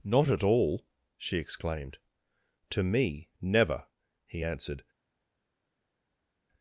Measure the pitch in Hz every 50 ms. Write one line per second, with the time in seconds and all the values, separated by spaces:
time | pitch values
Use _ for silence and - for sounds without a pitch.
0 | - 101 110 131 151 147 110 80 98 98 113 123 101 76 82 - _ _ _ _
1 | _ _ _ _ - - 95 85 73 - - - - 85 80 78 69 69 - -
2 | _ _ _ _ _ _ _ _ _ _ _ _ _ _ - 107 92 92 101 127
3 | 131 92 73 73 76 _ _ _ - 92 101 113 113 82 67 60 - _ _ _
4 | _ _ _ _ _ _ - 85 80 82 80 69 - - 73 69 - _ _ _
5 | _ _ _ _ _ _ _ _ _ _ _ _ _ _ _ _ _ _ _ _
6 | _ _ _ _ _ _ _ _ _ _ _ _